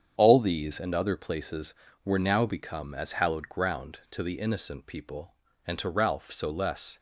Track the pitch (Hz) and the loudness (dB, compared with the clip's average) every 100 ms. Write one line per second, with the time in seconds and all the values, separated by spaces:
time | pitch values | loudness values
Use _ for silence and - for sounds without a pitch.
0 | _ - 107 127 104 80 76 - 92 87 | _ 6 8 10 6 0 -2 -4 -2 0
1 | 98 90 - 80 - 80 78 - - _ | 0 -4 -4 -6 -4 -8 -8 -14 -20 _
2 | 98 95 92 104 117 82 - 80 71 67 | -2 2 4 2 2 -2 -6 -8 -8 -6
3 | 80 - 87 80 76 - 92 78 78 - | -6 0 0 0 -6 -2 -2 -2 -8 -16
4 | _ - 87 78 107 107 - 67 - 78 | _ -6 -4 -2 -2 -2 -4 -8 -10 -12
5 | - 73 85 _ _ _ - 85 95 87 | -10 -12 -12 _ _ _ -8 -6 -2 2
6 | 107 73 - - 78 80 95 76 - - | 2 0 -8 -6 -6 -2 -4 -2 -6 -6